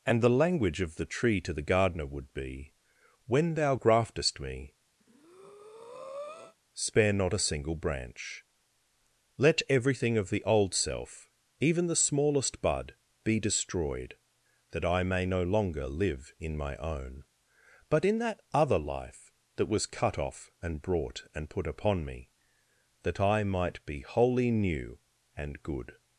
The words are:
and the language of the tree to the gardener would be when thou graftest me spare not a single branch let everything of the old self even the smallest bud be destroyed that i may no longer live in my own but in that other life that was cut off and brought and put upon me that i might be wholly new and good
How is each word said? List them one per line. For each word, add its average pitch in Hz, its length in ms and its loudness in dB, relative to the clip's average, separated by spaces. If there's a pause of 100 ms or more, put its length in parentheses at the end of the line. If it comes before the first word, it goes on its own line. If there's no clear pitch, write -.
and 113 160 4
the 123 80 6
language 123 520 2
of 82 140 -4
the 82 100 -4
tree 110 360 0
to 82 120 -6
the 76 80 -4
gardener 87 460 2
would 69 260 -10
be 67 400 -10 (540)
when 156 260 2
thou 147 220 2
graftest 113 680 2
me 67 360 -10 (2000)
spare 107 400 2
not 95 220 0
a - 100 -2
single 76 300 -4
branch 67 680 -8 (920)
let 151 320 4
everything 123 480 2
of 98 140 -2
the 104 140 0
old 101 280 4
self - 560 -6 (300)
even 170 280 2
the 165 100 0
smallest 143 640 2
bud 69 340 0 (300)
be 110 160 2
destroyed 73 760 -4 (540)
that 85 140 -4
i 90 180 2
may 92 240 0
no 92 160 2
longer 87 460 0
live 73 500 -2
in 80 180 -6
my 71 200 -4
own 67 480 -8 (640)
but 156 180 2
in 214 140 2
that 226 220 -4 (120)
other 143 260 4
life 69 520 -8 (260)
that 104 100 0
was 104 200 0
cut - 320 -2
off - 320 -6 (100)
and 80 220 -6
brought 82 500 -2
and 76 160 -6
put 90 160 -6
upon 85 400 -2
me 62 240 -12 (720)
that - 180 -4
i 104 240 2
might 92 440 -2
be 73 140 -8
wholly 123 500 2
new 78 480 0 (360)
and 73 280 -8
good 65 320 -8 (240)